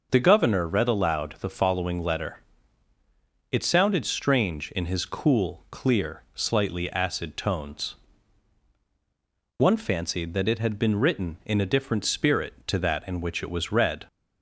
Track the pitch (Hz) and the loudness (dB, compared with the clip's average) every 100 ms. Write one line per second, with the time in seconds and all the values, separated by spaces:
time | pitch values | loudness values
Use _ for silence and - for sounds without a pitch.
0 | _ 127 170 214 151 98 85 98 117 107 | _ 2 6 6 4 2 2 2 2 2
1 | 87 78 76 - - - 92 90 87 87 | 2 0 -4 -8 -10 0 0 2 -2 -2
2 | 85 80 80 - _ _ _ _ _ _ | -2 -2 -6 -12 _ _ _ _ _ _
3 | _ _ _ _ _ 120 - 170 202 175 | _ _ _ _ _ -4 2 2 4 2
4 | 113 - - 135 98 78 - - 85 90 | -2 -2 2 2 2 -4 -6 -4 -2 -2
5 | - - 156 123 87 85 - - 131 113 | -4 0 2 4 2 -6 -16 -2 2 2
6 | 78 80 _ - - 110 101 90 87 92 | 0 -8 _ -8 -2 0 0 -2 -4 -2
7 | 92 - 82 - 107 87 73 73 - - | -2 -4 -8 -4 -2 -2 -6 -10 -12 -12
8 | _ _ _ _ _ _ _ _ _ _ | _ _ _ _ _ _ _ _ _ _
9 | _ _ _ _ _ - 143 220 - 87 | _ _ _ _ _ 2 4 4 0 -2
10 | 85 90 85 92 95 113 110 107 110 104 | -2 -4 -2 -2 0 0 -2 0 0 2
11 | 143 - 87 80 - 104 98 135 - 110 | 0 0 -6 -6 -2 0 2 0 0 -2
12 | - - 147 117 76 - - 95 85 78 | -2 -2 0 0 -2 -10 -4 0 0 -2
13 | - 90 85 - - 87 - 110 98 76 | -4 -4 -4 -4 -4 -4 -2 0 0 -2
14 | - _ _ _ | -12 _ _ _